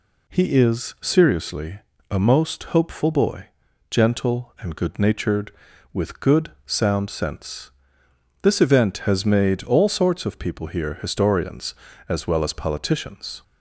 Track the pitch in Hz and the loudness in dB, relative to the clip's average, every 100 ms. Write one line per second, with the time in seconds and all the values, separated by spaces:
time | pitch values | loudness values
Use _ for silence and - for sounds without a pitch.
0 | _ _ _ - 180 135 120 117 - - | _ _ _ -2 2 4 4 2 -8 -10
1 | - - 165 85 - 80 78 98 _ _ | 0 4 4 4 -4 -8 -8 -10 _ _
2 | _ 101 104 139 160 - - 165 165 - | _ 2 4 4 2 -6 0 0 0 -2
3 | 160 156 113 87 - _ _ _ _ - | -2 0 0 -4 -18 _ _ _ _ 2
4 | 113 120 123 120 123 - 87 78 85 - | 2 2 -2 -4 -8 -10 -8 -4 -4 2
5 | 104 107 - 104 104 _ - - _ 98 | 2 2 0 -2 -4 _ -20 -20 _ -6
6 | 82 - 135 151 156 _ - - 104 101 | -6 -2 2 2 0 _ -10 -2 0 0
7 | 101 - 80 - - - - _ _ _ | -4 -6 -6 -8 -14 -16 -18 _ _ _
8 | _ _ _ _ 196 - 143 135 107 - | _ _ _ _ -2 2 4 4 4 -2
9 | - 95 107 101 98 95 - 131 208 - | -2 0 2 2 2 0 0 2 2 0
10 | 180 175 104 - 90 - 80 87 76 73 | 0 0 -6 -6 -8 -6 -8 -4 -6 -6
11 | - - 104 95 78 65 - - - - | -8 0 2 2 -2 -8 -14 -14 -20 -20
12 | - 85 - 80 78 - 82 76 - 156 | -6 -4 0 -2 -2 -4 -4 -4 -2 -4
13 | - 98 - - _ _ | -4 -14 -16 -16 _ _